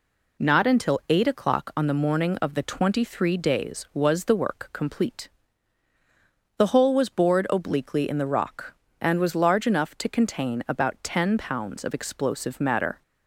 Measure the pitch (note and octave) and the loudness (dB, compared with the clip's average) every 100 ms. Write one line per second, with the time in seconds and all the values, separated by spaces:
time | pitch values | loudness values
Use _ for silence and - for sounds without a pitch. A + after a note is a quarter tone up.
0 | _ _ _ _ D3 D3 G3+ B3+ - C#3 | _ _ _ _ 4 4 4 2 2 -2
1 | - E3 C#4 C4 - C3 - - D3+ C#3+ | 2 2 2 0 0 -2 -2 -2 0 0
2 | D3 D#3 E3+ F#3 D3 D3 - - F#3 A3 | 0 0 -2 -2 -2 -4 -6 -2 0 0
3 | A#3 - F3 F3+ D#3+ A#2+ A#1+ - - D3 | -4 -2 0 0 0 -2 -4 -10 -10 0
4 | D3 E3 - G#3+ C#3+ - - - D3 - | 0 2 0 0 0 -6 -16 -6 -6 -2
5 | F#3+ - - _ _ _ _ _ _ _ | -4 -4 -20 _ _ _ _ _ _ _
6 | _ _ _ _ _ _ G#3 B3+ C4 C4+ | _ _ _ _ _ _ 4 6 4 2
7 | B3+ - F3 F#3 G3 F#3+ - D3 - D3 | 0 2 4 4 2 -2 0 -4 -2 -2
8 | C#3+ D3 C#3 C3+ - - - _ _ _ | -2 -2 0 -2 -2 -8 -18 _ _ _
9 | E3 E3+ F3+ E3 E3+ G3+ A#3+ F3 D3+ - | 0 0 0 2 2 2 2 0 -2 -6
10 | - - A3+ - C3 A#2+ - C#3 C3 - | -4 0 -2 -2 -4 -4 -6 -2 -2 -2
11 | - F3+ F3+ G#3+ - B2+ G#2 - - - | -4 -2 0 -2 -2 -6 -6 -8 -6 -6
12 | - - C3+ - - B2+ C#3 A2+ E2 - | -8 -2 -2 -2 -6 -2 0 0 -2 -6
13 | _ _ | _ _